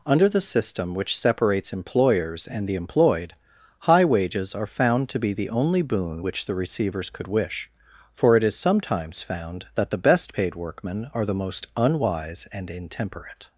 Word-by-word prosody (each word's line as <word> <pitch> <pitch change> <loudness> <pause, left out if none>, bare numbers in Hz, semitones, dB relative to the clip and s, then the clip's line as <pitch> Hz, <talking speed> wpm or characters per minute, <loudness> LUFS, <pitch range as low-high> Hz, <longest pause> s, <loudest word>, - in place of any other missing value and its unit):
Under 150 +7 +5
the 200 -1 +1
system 110 - 0
which 95 +1 0
separates 100 -4 +2
employers 95 -5 +1
and 110 -6 -6
the 100 - -2
employed, 85 - +1 0.5
high 170 +2 +7
wages 95 - 0
are 105 +1 -4
found 125 +4 +1
to 130 - -2
be 110 -3 -1
the 100 0 -5
only 155 +10 +1
boon 90 - -4
which 95 0 -3
the 100 - -4
receivers 95 +1 -2
could - - -11
wish; 110 +2 -2 0.4
for 115 -2 +5
it 110 - +3
is 105 -1 +2
sometimes 140 - 0
found 85 0 -9
that - - -1
the - - -1
best - - +5
paid 95 -4 -3
workmen 90 - -8
are 110 -2 -1
the 100 - -2
most 95 -1 -1
unwise 110 - 0
and 95 -3 -9
intemperate. 90 -1 -10
100 Hz, 170 wpm, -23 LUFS, 90-120 Hz, 0.5 s, high